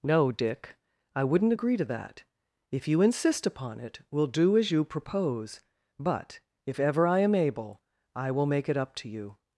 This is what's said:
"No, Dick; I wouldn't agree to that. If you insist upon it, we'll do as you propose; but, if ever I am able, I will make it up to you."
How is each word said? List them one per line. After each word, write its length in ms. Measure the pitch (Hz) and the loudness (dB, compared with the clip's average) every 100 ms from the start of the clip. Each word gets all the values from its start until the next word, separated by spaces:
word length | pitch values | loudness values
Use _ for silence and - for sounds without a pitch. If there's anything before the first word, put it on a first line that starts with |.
"No, 280 | 139 160 135 | 2 4 4
Dick; 440 | 113 117 123 - - _ _ _ | 2 -2 -4 -12 -20 _ _ _
I 80 | 135 | -2
wouldn't 300 | 135 170 220 | 2 4 4
agree 240 | 226 240 240 | 2 0 0
to 80 | |
that. 380 | 123 113 98 - _ _ _ _ _ | -2 -4 -8 -16 _ _ _ _ _
If 160 | 135 - | -6 0
you 140 | 156 | 4
insist 440 | 214 240 330 311 - | 4 2 -2 0 -4
upon 340 | - 131 110 | -6 -12 -10
it, 200 | 117 - _ | -12 -14 _
we'll 160 | 147 147 | -2 -2
do 300 | 151 175 214 | 2 4 4
as 140 | 202 | 4
you 140 | 156 | 0
propose; 760 | 151 156 - 196 175 120 107 - _ _ _ - | 0 -6 -4 -2 -2 -2 -8 -16 _ _ _ -6
but, 400 | 151 117 - - _ _ | -4 -4 -6 -20 _ _
if 140 | - 131 | -10 -2
ever 280 | 143 147 175 | 0 4 4
I 120 | 185 | 4
am 160 | 202 | 4
able, 460 | 202 151 113 107 101 _ _ _ | 2 2 -2 -10 -14 _ _ _
I 160 | 127 131 | -6 -2
will 140 | 131 | 0
make 240 | 143 143 139 | 2 0 0
it 80 | 139 | -2
up 180 | 131 - | -4 -8
to 120 | 113 | -10
you." 300 | 107 101 101 _ | -10 -10 -14 _